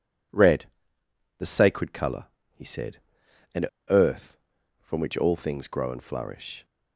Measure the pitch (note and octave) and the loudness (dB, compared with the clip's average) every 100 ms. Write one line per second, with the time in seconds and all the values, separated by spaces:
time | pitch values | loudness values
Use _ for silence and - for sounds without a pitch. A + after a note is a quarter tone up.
0 | _ _ _ F#2+ F#2+ D2 - _ _ _ | _ _ _ 6 6 6 -4 _ _ _
1 | _ _ _ _ F2+ - G2+ - D#2+ - | _ _ _ _ -4 4 4 4 -10 -6
2 | C#2 G#1+ - _ _ _ - - A1 - | -6 -6 -14 _ _ _ -10 -8 -10 -12
3 | _ _ _ _ _ F2 - _ - G2 | _ _ _ _ _ -6 -6 _ 2 4
4 | E2 - - _ _ _ _ _ _ D#2+ | 4 0 -16 _ _ _ _ _ _ -6
5 | D#2+ - E2 E2+ D#2+ C#2+ C2 C#2+ B1+ B1 | -4 -2 -2 -2 -6 -8 -8 -6 -6 -8
6 | - B1+ G#1+ G1+ - - _ _ _ | -10 -10 -10 -14 -16 -18 _ _ _